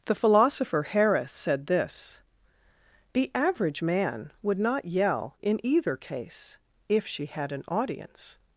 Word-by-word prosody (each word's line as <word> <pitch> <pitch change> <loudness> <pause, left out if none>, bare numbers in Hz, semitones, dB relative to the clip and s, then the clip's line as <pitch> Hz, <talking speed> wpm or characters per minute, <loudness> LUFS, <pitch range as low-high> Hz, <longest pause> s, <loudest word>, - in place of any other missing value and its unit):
The 215 - +1
philosopher 220 - +5
Harris 200 - +3
said 140 0 -1
this 180 -1 -2 0.9
the 260 +1 +1
average 185 - 0
man 165 - -1
would 205 -1 0
not 235 +6 0
yell 185 +2 0
in 210 +1 +1
either 305 +6 +2
case - - -9 0.3
if 210 0 +2
she 145 -8 -5
had 145 -1 -6
an 140 - -7
audience. 230 +5 -5
200 Hz, 135 wpm, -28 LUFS, 155-225 Hz, 0.9 s, philosopher